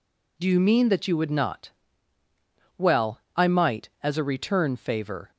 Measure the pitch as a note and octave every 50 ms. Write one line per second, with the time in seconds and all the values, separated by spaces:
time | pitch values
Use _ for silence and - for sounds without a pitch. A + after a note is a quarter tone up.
0 | _ _ _ _ _ _ _ _ E3+ F#3+ F3+ F3+ F#3 G3+ A3+ A#3+ B3 A#3 G3+ F3
1 | - G3 F3 D#3 D#3+ D3 D3+ D3 C3 F#2+ - _ - - _ _ _ _ _ _
2 | _ _ _ _ _ _ _ _ _ _ _ _ _ _ _ - F3+ F3+ D3 B2
3 | A2+ A2 A2 _ _ _ _ - F3+ F3+ F3+ F3+ E3+ C#3 A2+ G#2+ - - _ _
4 | - D3+ C#3 D#3 D3 C#3 C3+ C3 - - G3+ F#3+ E3 C#3+ B2+ - _ - A#2 A2
5 | G#2 G#2+ G2 E2+ F#2+ _ _